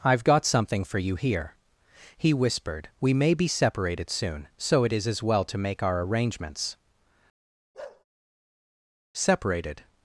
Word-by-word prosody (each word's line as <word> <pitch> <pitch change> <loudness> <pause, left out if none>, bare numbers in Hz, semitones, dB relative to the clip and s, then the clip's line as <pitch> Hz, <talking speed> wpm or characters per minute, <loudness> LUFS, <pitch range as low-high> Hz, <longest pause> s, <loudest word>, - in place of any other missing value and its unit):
"I've 130 -3 +4
got 150 +2 +6
something 105 -5 +2
for 95 - -5
you 95 0 -2
here," 85 - -3 0.6
he 160 -2 +3
whispered. 115 - -2
"We 130 0 +3
may 145 +6 +4
be 180 0 +1
separated 90 - 0
soon, 75 -6 -4
so - - +3
it 120 - +1
is 110 -2 -1
as 110 -4 -2
well 110 -3 +2
to - - -6
make 100 0 -4
our 90 -2 0
arrangements." 95 -7 -3 2.4
"Separated!" 90 - 0
105 Hz, 135 wpm, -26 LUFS, 90-130 Hz, 2.4 s, got